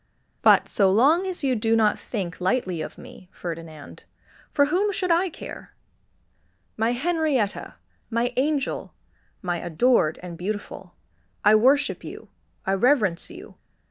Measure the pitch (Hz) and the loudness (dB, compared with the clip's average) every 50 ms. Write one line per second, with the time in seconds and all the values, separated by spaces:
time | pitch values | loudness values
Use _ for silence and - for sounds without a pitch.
0 | _ _ _ _ _ _ _ _ - 220 202 - - - - - 202 190 190 214 | _ _ _ _ _ _ _ _ 4 6 6 6 2 -6 0 2 4 4 4 4
1 | 247 285 330 349 381 381 349 - - 269 254 214 - 220 226 226 220 208 - - | 4 4 2 2 -2 -4 -4 -2 0 0 -2 0 2 2 2 4 2 2 0 -2
2 | - - - 214 180 170 170 - 180 185 226 262 - 190 175 160 151 151 - - | -10 -6 -4 -4 -4 -4 -6 -2 0 0 0 0 0 -4 -4 -4 -4 -6 -8 -10
3 | - - - - 185 _ _ - - 175 160 165 165 165 156 151 143 - 165 - | -12 -12 -12 -14 -18 _ _ -8 -6 -6 -6 -6 -8 -10 -12 -12 -12 -12 -14 -16
4 | - _ _ _ _ _ _ - - _ _ - 285 277 311 370 415 415 392 - | -18 _ _ _ _ _ _ -20 -20 _ _ 2 2 2 4 0 0 0 -2 -2
5 | 381 339 330 339 392 349 - - - - - - 196 - _ _ _ _ _ _ | 0 0 0 0 0 -4 -6 -8 -10 -10 -10 -10 -14 -18 _ _ _ _ _ _
6 | _ _ _ _ _ _ _ _ _ _ _ _ _ _ _ - 220 233 247 240 | _ _ _ _ _ _ _ _ _ _ _ _ _ _ _ -2 -2 -2 -2 -2
7 | 277 349 349 330 320 311 285 247 208 196 - 175 - - - _ _ _ _ _ | -2 -2 0 0 0 2 2 2 0 0 -2 -10 -10 -10 -16 _ _ _ _ _
8 | _ _ 226 233 240 - - - 277 311 311 277 - 170 151 131 - 180 _ _ | _ _ -2 -2 -2 0 0 0 0 2 0 0 -2 -2 -4 -6 -8 -10 _ _
9 | _ _ _ _ _ _ _ _ - 185 175 170 - 175 160 160 240 254 254 214 | _ _ _ _ _ _ _ _ -4 -4 -4 -4 -4 -8 -2 2 4 4 6 6
10 | 160 151 - - - 175 170 165 175 202 214 202 - - - - - 175 _ _ | 4 2 -2 -6 -8 -8 -8 -4 -2 -4 -4 -4 -6 -8 -10 -10 -10 -14 _ _
11 | _ _ _ _ _ _ _ _ - 202 220 214 214 262 285 277 - - 180 _ | _ _ _ _ _ _ _ _ 2 4 4 6 6 4 4 4 0 -6 -6 _
12 | - 156 - - - - _ _ _ _ _ _ _ 190 196 190 214 254 294 254 | -8 -10 -10 -10 -14 -16 _ _ _ _ _ _ _ -2 0 2 4 4 4 4
13 | 220 175 170 - - - - - - - 190 _ _ _ _ _ _ _ | 2 -2 -2 -4 -8 -8 -8 -10 -10 -12 -16 _ _ _ _ _ _ _